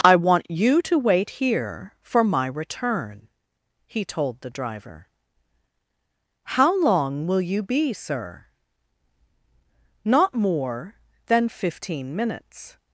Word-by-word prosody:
"I 180 0 +11
want 180 0 +3
you 235 - +4
to 345 - +2
wait 205 -4 +1
here 230 -5 -2
for 235 -1 +3
my 130 -12 +1
return," 155 - -5 0.6
he 220 - -4
told 140 - -4
the 125 - -9
driver. 110 - -10 1.5
"How 330 +9 +5
long 150 - +1
will 190 +1 +2
you 190 +3 -2
be, 260 +6 0
sir?" 125 - -8 1.6
"Not 280 - +4
more 170 - -2 0.3
than 235 0 +3
fifteen 165 -7 -6
minutes." 235 - -6
185 Hz, 110 wpm, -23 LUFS, -, 1.6 s, I